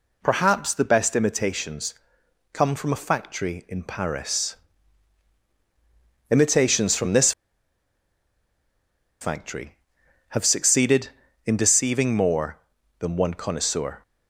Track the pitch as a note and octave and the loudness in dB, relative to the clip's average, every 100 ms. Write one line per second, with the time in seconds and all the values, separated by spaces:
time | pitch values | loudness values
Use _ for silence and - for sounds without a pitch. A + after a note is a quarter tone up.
0 | _ _ - C3 F#3 G3+ - - A#2+ A2+ | _ _ 0 2 2 2 -2 -2 2 2
1 | A2 A#2+ A2 - G2+ F#2 - D2+ - - | 4 0 0 0 -4 -4 -8 -8 -10 -12
2 | _ _ _ _ _ - C#3+ C#3 D3 C#3 | _ _ _ _ _ 0 0 0 -4 -4
3 | - C#3 - - F#2 F2 - F#2 E2+ - | -2 -4 -4 -6 -6 -6 -8 -10 -8 -6
4 | F2+ C#2 - - - - _ _ _ _ | -4 -4 -4 -6 -6 -10 _ _ _ _
5 | _ _ _ _ _ _ _ _ _ _ | _ _ _ _ _ _ _ _ _ _
6 | _ _ _ B2+ D3 D3+ B2+ - G2+ - | _ _ _ 2 4 4 2 2 0 0
7 | F2 A2 - - _ _ _ _ _ _ | 2 4 2 0 _ _ _ _ _ _
8 | _ _ _ _ _ _ _ _ _ _ | _ _ _ _ _ _ _ _ _ _
9 | _ _ - D2+ - C2+ C2+ _ _ _ | _ _ -6 -6 -8 -12 -12 _ _ _
10 | _ _ _ A#2 - - - C3+ B2+ C3+ | _ _ _ -2 0 0 2 4 4 4
11 | - _ _ _ - A2 A2 - B2+ B2 | 2 _ _ _ -2 2 4 2 2 0
12 | B2+ A2 F#2 D#2+ D2+ D2+ _ _ _ _ | 0 2 2 2 -2 -10 _ _ _ _
13 | F2 E2+ F2+ F2 - D#2+ - - C#2 - | -4 0 -2 -2 -6 -4 -4 -4 -6 -10
14 | _ _ | _ _